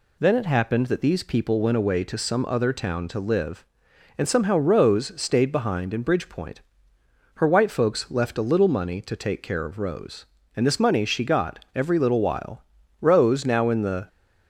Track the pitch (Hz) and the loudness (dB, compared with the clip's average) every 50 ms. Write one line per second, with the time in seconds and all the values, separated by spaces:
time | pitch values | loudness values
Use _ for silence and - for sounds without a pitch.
0 | _ _ _ _ 147 180 220 247 226 175 139 120 113 - 120 120 127 123 117 - | _ _ _ _ 2 2 2 2 0 2 2 0 2 2 0 0 2 0 -2 0
1 | - 139 180 180 - - - 117 107 - 110 110 107 113 120 117 101 101 92 90 | 2 0 0 0 -2 -2 -2 -2 0 0 0 0 2 2 2 2 2 2 0 0
2 | 95 - - 110 - - 117 123 127 - 127 120 123 123 127 - - 98 85 87 | -2 -4 -6 -8 -6 -4 -2 -2 -2 -2 -2 -2 -2 -2 -2 -4 -4 -4 -4 -4
3 | 87 85 - 110 98 104 113 98 78 78 87 - _ _ _ _ _ _ _ _ | -6 -6 -8 -8 -2 -2 -2 -2 -2 -4 -8 -14 _ _ _ _ _ _ _ _
4 | - _ _ - 147 - - 247 202 190 208 165 139 156 214 226 151 117 101 107 | -20 _ _ -6 -4 0 0 0 2 2 2 2 2 4 4 6 6 6 4 2
5 | 131 - - - - - - 123 131 135 147 143 113 110 92 90 92 95 107 113 | 0 -6 -10 -10 -4 0 2 2 2 2 0 -4 -2 -2 -4 -2 -4 -4 -6 -4
6 | 120 160 170 180 - - - - 80 73 - - _ _ _ _ _ _ _ _ | 0 0 0 -2 -2 -8 -12 -12 -12 -12 -14 -18 _ _ _ _ _ _ _ _
7 | _ _ _ _ _ _ _ - 165 151 165 196 220 202 - - 120 107 - - | _ _ _ _ _ _ _ 0 2 4 4 4 4 2 0 0 0 0 0 -4
8 | - - - 123 117 - - 120 110 117 156 185 196 190 139 98 87 90 87 95 | -10 -4 -2 -2 -2 -2 -2 -4 -2 0 2 4 4 4 2 0 -2 -4 -6 -8
9 | - - 113 - - 107 92 - - - 95 82 80 78 90 104 104 92 76 50 | -8 -10 -10 -6 -4 -4 -4 -4 -6 -6 -4 -4 -4 -6 -6 -6 -6 -6 -6 -8
10 | 50 - - - - _ _ _ _ _ _ 107 117 139 139 - 220 240 180 113 | -12 -14 -16 -18 -20 _ _ _ _ _ _ 0 0 0 2 2 2 2 2 2
11 | 104 - - - 120 135 160 131 85 76 - - - _ _ - 135 160 175 170 | 0 -2 -2 -4 -2 0 0 0 -2 -4 -8 -14 -20 _ _ -6 -2 0 0 0
12 | 139 120 123 117 104 90 69 - - - 127 - _ _ _ _ _ _ _ _ | 2 2 2 2 0 0 -2 -4 -8 -12 -14 -16 _ _ _ _ _ _ _ _
13 | - 151 180 180 127 113 131 139 135 131 117 117 117 117 117 113 104 98 95 92 | 2 4 6 6 6 4 2 0 0 0 0 2 2 2 0 0 0 -2 -2 -4
14 | 101 _ _ _ _ _ _ _ _ | -8 _ _ _ _ _ _ _ _